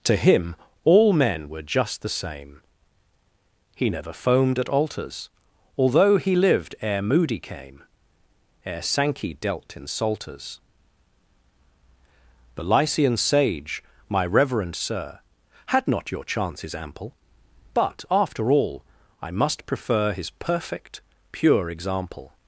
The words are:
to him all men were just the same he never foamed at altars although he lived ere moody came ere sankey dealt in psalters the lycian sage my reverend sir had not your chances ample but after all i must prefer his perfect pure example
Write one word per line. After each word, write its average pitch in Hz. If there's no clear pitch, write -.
to 113
him 92
all 202
men 98
were 78
just 113
the 104
same 71
he 123
never 85
foamed 131
at 127
altars 139
although 160
he 180
lived 175
ere 101
moody 123
came 67
ere 85
sankey 139
dealt -
in 71
psalters 101
the 78
lycian 127
sage 104
my 98
reverend 104
sir 85
had 262
not 107
your 78
chances 85
ample 80
but -
after 180
all 104
i 82
must 120
prefer 107
his 92
perfect -
pure 113
example 90